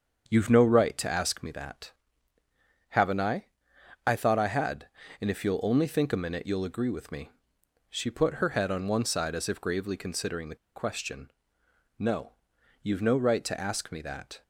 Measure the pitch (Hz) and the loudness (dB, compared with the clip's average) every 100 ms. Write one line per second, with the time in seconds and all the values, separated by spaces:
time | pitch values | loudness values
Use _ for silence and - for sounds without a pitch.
0 | _ _ _ 110 107 117 120 117 98 - | _ _ _ 2 6 8 8 6 4 -2
1 | - 87 90 - 82 71 71 - - _ | -4 -2 -2 -4 -10 -10 -12 -14 -18 _
2 | _ _ _ _ _ _ _ _ _ 117 | _ _ _ _ _ _ _ _ _ 2
3 | 98 98 98 156 _ _ _ _ - - | 2 2 -2 -2 _ _ _ _ -20 -6
4 | - 120 117 110 104 127 151 - - - | -2 2 2 2 2 0 -2 -6 -14 -20
5 | - - 104 92 101 92 98 127 160 - | -20 -6 -4 -2 0 0 2 2 2 0
6 | 143 101 87 87 - 98 92 113 123 80 | 0 0 -2 -6 -4 -2 -2 -2 -4 -4
7 | - 76 73 _ _ _ _ _ _ - | -8 -12 -12 _ _ _ _ _ _ -6
8 | 120 - 156 - 175 - 95 95 95 110 | -6 0 0 2 0 0 0 0 0 0
9 | 123 90 82 82 - 98 90 90 98 92 | 0 -2 -2 -2 -4 -4 -2 -2 -2 -6
10 | 92 82 104 85 78 78 _ - 110 - | -6 -4 -4 -6 -8 -12 _ -6 -6 -4
11 | - 67 69 _ _ _ _ _ _ _ | -10 -10 -16 _ _ _ _ _ _ _
12 | 107 90 - _ _ _ _ _ 104 95 | -2 -2 -6 _ _ _ _ _ -2 2
13 | 110 131 123 113 - - 98 104 - 82 | 4 4 4 2 0 -6 -4 -6 -6 -8
14 | 73 69 - - | -8 -10 -12 -20